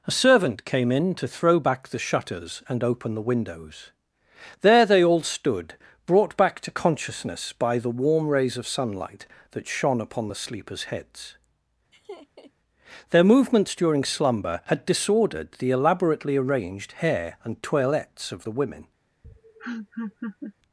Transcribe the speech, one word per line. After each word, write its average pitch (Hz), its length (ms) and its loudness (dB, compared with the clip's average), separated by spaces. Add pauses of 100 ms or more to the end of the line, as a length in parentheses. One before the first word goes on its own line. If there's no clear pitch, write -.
A - 60 -4
servant 214 540 4
came 123 260 0
in 165 220 2
to - 140 -6
throw 170 320 2
back 131 300 -2
the 123 80 -8
shutters 87 720 -6
and 120 120 -2
open 120 320 -4
the 107 140 -6
windows. 87 640 -6 (680)
There 226 240 8
they 185 180 6
all 170 180 4
stood, 92 520 -4 (320)
brought 185 320 2
back 185 240 2
to - 100 -12
consciousness - 800 -2
by 120 260 0
the 120 120 -2
warm 151 380 0
rays 135 280 0
of 120 100 -8
sunlight 101 600 -8 (240)
that - 180 -12
shone 131 320 0
upon 110 300 -6
the 98 80 -8
sleepers' - 480 -12
heads. - 520 -12 (1700)
Their 175 140 6
movements 226 520 4
during 156 260 2
slumber 101 600 -2
had - 200 -2
disordered 190 760 0
the 127 100 0
elaborately 151 640 0
arranged 123 580 -4
hair 95 520 -4
and 113 180 -8
toilettes - 680 -4
of - 120 -14
the 113 80 -8
women. 107 360 -6 (1900)